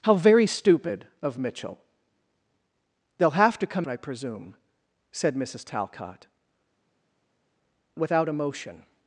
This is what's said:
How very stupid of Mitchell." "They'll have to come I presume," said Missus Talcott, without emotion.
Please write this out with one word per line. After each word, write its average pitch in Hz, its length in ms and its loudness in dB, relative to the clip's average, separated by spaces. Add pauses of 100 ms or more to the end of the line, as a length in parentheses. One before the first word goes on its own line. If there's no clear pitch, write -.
How 214 100 6
very 214 320 6
stupid 165 640 0 (140)
of 135 160 -6
Mitchell." 123 400 -8 (1400)
"They'll 160 240 4
have 214 180 4
to 190 80 -2
come 180 180 -6
I 127 120 -8
presume," 117 580 -12 (560)
said 147 240 -2
Missus 127 300 -8
Talcott, 98 640 -10 (1700)
without 160 300 0
emotion. 143 560 -8 (200)